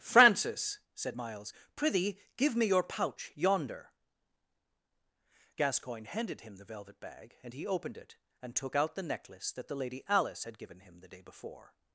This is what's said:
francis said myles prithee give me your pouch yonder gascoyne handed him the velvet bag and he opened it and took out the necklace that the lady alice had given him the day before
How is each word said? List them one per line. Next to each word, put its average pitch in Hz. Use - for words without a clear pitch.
francis -
said 120
myles 110
prithee 202
give 262
me 233
your 185
pouch -
yonder 147
gascoyne 123
handed 202
him 104
the 98
velvet 101
bag 87
and 120
he 147
opened 160
it -
and 127
took 135
out 151
the 196
necklace 127
that -
the 143
lady 131
alice 160
had 113
given 92
him 90
the 90
day 92
before 90